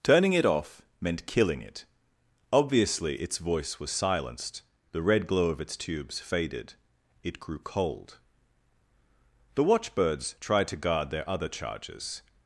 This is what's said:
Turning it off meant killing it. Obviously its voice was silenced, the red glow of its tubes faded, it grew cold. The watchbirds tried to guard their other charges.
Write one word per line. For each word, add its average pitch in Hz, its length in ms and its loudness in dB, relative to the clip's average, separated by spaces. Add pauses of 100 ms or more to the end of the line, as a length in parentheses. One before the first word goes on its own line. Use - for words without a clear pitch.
Turning 180 300 6
it 170 140 4
off 76 340 0 (180)
meant 85 280 -4
killing 85 340 2
it. - 240 -16 (640)
Obviously 120 680 2
its - 200 -6
voice 82 420 -2
was 73 120 -8
silenced, 76 720 -4 (300)
the 82 100 -2
red 98 260 4
glow 90 220 4
of 76 100 -4
its - 160 -8
tubes 76 440 -8
faded, 76 540 -4 (480)
it 85 160 -6
grew 78 200 -10
cold. 71 600 -4 (1400)
The 135 80 4
watchbirds 98 760 2
tried 101 300 2
to 95 80 -8
guard 78 320 0
their 78 200 -4
other 92 200 -4
charges. - 720 -10 (240)